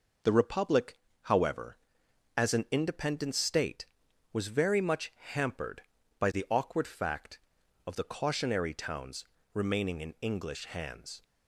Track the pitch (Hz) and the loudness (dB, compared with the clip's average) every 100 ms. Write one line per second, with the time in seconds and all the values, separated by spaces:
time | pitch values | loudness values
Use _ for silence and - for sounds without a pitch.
0 | _ _ 110 110 - - 202 135 - - | _ _ 6 6 4 -2 4 4 2 -18
1 | _ _ - 101 80 67 58 - _ _ | _ _ 2 4 4 0 -10 -14 _ _
2 | _ _ _ - 117 117 - 139 160 - | _ _ _ 0 2 2 2 0 0 -2
3 | 147 151 143 - - 165 107 - - _ | -4 -2 -4 -2 0 0 0 -6 -20 _
4 | _ _ _ 117 104 117 175 202 180 156 | _ _ _ -4 0 0 2 2 2 -2
5 | - _ - 143 135 - 64 - _ _ | -4 _ -8 -2 -2 -4 -10 -10 _ _
6 | _ _ 101 95 - 117 - 160 - - | _ _ 0 2 2 0 2 -2 -4 -4
7 | 85 76 - - _ _ _ _ - 95 | -4 -4 -8 -20 _ _ _ _ -10 -8
8 | - - 147 147 131 101 85 82 - 76 | -8 -2 -2 0 0 0 0 -4 -6 -6
9 | 65 - - _ _ 104 98 101 98 85 | -8 -12 -14 _ _ -2 0 2 0 -2
10 | 78 - 110 101 82 69 - 90 76 60 | -6 -4 -2 -2 -4 -8 -8 -8 -8 -10
11 | - - _ _ | -14 -16 _ _